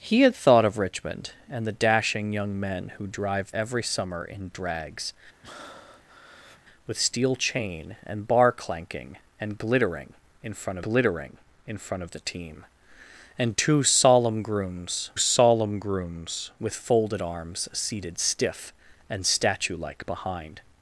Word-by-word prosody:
He 230 +3 +4
had 260 -3 +7
thought 115 -2 +7
of 105 0 0
Richmond, 95 -2 -5 0.2
and 115 -2 -7
the 110 0 -6
dashing 110 -1 +2
young 100 -1 -4
men 95 -2 -6
who 105 - -9
drive 100 -1 -4
every 115 +2 -3
summer 90 -6 -3
in 95 -4 -13
drags, 80 -4 -6 1.7
with - - -8
steel 130 +1 +2
chain 90 -10 -3
and 105 0 -9
bar 125 +1 +6
clanking - - -10 0.2
and 105 -1 -7
glittering 120 +4 -1 0.3
in 110 - -9
front 95 -2 -8
glittering 115 +7 0 0.3
in 110 - -9
front 95 -2 -8
of 85 - -15
the - - -12
team, 85 -4 -9 0.7
and 115 -5 -2
two 150 -2 +4
solemn 120 -4 +7
grooms 95 -4 -4
solemn 115 -4 +5
grooms 90 -4 -6
with - - -5
folded 110 -4 0
arms 85 +1 -6
seated 90 -7 -5
stiff - - -1 0.3
and 95 - -7
statue - - +2
like - - -11
behind. 85 -4 -8
105 Hz, 135 wpm, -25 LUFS, 90-115 Hz, 1.7 s, had